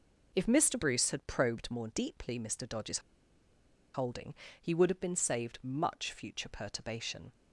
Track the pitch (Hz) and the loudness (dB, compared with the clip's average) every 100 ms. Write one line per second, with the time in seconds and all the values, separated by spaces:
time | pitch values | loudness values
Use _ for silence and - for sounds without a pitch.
0 | _ _ - - 196 269 - 247 151 123 | _ _ -2 0 6 6 6 4 2 2
1 | - 143 - - 123 117 - 120 113 - | 2 -2 -4 2 2 2 -4 -6 -2 -2
2 | 254 - - 120 110 - 123 110 - - | -2 -6 -6 -4 -4 -6 -4 -6 -4 -8
3 | - _ _ - _ _ _ _ _ - | -8 _ _ -20 _ _ _ _ _ -2
4 | 127 - - - - - - 165 180 185 | -2 -4 -10 -14 -18 -8 -2 6 6 6
5 | 185 180 - 123 117 - 131 139 165 - | 0 0 2 0 -2 -6 -4 0 0 -2
6 | - - 110 - 120 - 104 - - 113 | -8 -6 -10 -8 -10 -8 -8 -6 -6 -6
7 | - 107 107 _ _ | -6 -8 -14 _ _